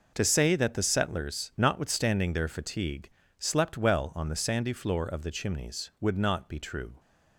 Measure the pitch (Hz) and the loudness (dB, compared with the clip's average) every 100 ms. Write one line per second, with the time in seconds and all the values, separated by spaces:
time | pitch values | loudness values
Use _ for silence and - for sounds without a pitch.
0 | _ - 107 - 156 175 120 101 92 - | _ 0 4 4 4 4 2 2 0 2
1 | - 87 73 - - - 123 - 151 - | 2 -2 -4 -6 -8 2 2 2 -2 0
2 | 117 101 90 82 80 - 78 - 85 69 | 2 2 2 0 -2 -4 -8 -4 -4 -6
3 | - _ _ _ - 147 160 - 110 87 | -12 _ _ _ 0 0 0 2 4 4
4 | 69 85 78 78 - 117 120 120 107 85 | 0 -4 -2 -2 0 0 -2 -2 0 0
5 | 82 82 85 - 104 78 58 - - _ | 0 -4 -6 -4 -4 -4 -6 -10 -10 _
6 | 104 95 104 90 - 76 - 78 58 62 | 0 2 0 0 -4 -10 -6 -8 -8 -14
7 | _ _ _ | _ _ _